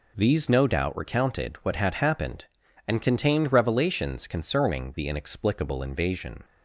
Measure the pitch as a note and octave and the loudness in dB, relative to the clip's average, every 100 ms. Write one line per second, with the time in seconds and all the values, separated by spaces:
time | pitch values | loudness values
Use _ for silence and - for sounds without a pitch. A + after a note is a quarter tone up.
0 | _ - A2 D#3 D3+ B2 C3+ E2 C#2+ D#2 | _ 0 4 4 4 4 4 2 0 -4
1 | E2 A#2 C3 - A#1+ - G2 E2+ G2 - | -4 0 0 -2 -6 -4 -4 0 -2 0
2 | C#3+ D#3 C2+ B1 - _ _ _ - A2 | 0 0 -4 -8 -16 _ _ _ -4 0
3 | - B2 D3 D3+ D3 B2+ A#2 A2+ E3+ - | 2 2 2 2 4 4 4 2 0 -2
4 | C#2+ C2 - E2+ - C#3 C3 C#2 C2 C2 | -4 -4 -6 -4 0 2 2 0 -6 -6
5 | C#2+ D2 - - G#2+ - C#2+ C2+ C2+ C#2 | -4 -4 -6 -2 -2 -2 -4 -4 -4 -2
6 | F2 F2+ C2+ G#1+ - _ | -2 -2 -8 -12 -18 _